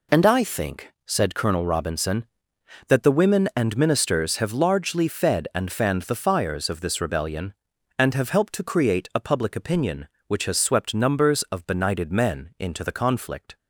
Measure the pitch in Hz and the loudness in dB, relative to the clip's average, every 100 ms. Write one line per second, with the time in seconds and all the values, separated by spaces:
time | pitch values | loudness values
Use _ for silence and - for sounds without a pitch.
0 | _ 151 196 254 - - 76 67 - _ | _ 4 6 4 0 -4 -6 -8 -18 _
1 | - - 98 - 110 90 87 82 82 80 | -6 0 0 0 0 0 0 0 -2 -4
2 | - 104 - _ _ _ _ - - 131 | -2 -4 -6 _ _ _ _ -20 0 4
3 | 147 139 190 202 190 123 113 107 160 147 | 4 4 4 4 2 0 0 2 2 2
4 | - 85 80 - 107 120 170 196 - 170 | 2 0 0 -2 -2 0 2 2 0 -2
5 | 165 - 170 98 73 - 92 - 104 92 | -2 0 0 0 -2 -4 -4 0 0 0
6 | - 120 - 190 87 73 - 82 85 - | -2 -4 0 0 -2 -4 -6 -6 -4 -4
7 | 82 80 80 76 95 _ _ _ _ - | -2 -2 -2 -6 -8 _ _ _ _ 0
8 | 131 131 123 196 214 - 185 180 127 92 | 0 0 0 0 0 -6 -4 0 2 0
9 | - - - 139 113 113 - 175 117 71 | -2 -6 -2 -2 -2 -4 -2 -2 0 -4
10 | 71 _ _ 101 - 90 - 117 - 107 | -12 _ _ -4 -2 -2 2 0 0 0
11 | 123 143 147 147 - 92 - 90 95 92 | 0 4 2 2 -2 -6 -4 0 0 0
12 | 80 98 120 71 71 _ 92 78 - - | -2 0 0 -2 -12 _ -8 -6 -8 -2
13 | 123 127 - 67 - - | 0 0 -4 -12 -12 -20